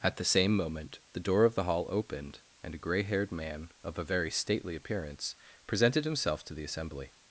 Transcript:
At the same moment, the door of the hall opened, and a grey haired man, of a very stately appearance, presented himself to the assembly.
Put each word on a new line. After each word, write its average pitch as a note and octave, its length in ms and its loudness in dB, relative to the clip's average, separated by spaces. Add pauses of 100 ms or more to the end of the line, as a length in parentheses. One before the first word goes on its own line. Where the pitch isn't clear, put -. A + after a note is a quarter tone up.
At F#2+ 140 2
the F2+ 80 -4
same F#2+ 300 6
moment, D#2+ 440 -2 (140)
the - 60 -4
door G2 260 6
of A2+ 80 6
the F#2+ 120 0
hall F2 260 2
opened, C#2+ 500 -4 (220)
and D#2 100 -8
a D#2+ 60 -10
grey F2+ 240 0
haired G2+ 280 0
man, D#2 380 -6 (140)
of E2 160 -6
a E2+ 40 -4
very E2 280 0
stately - 440 -2
appearance, D2+ 600 -6 (320)
presented B2 380 4
himself C#3 400 0
to E2 100 -10
the D2+ 80 -6
assembly. C#2+ 480 -8 (180)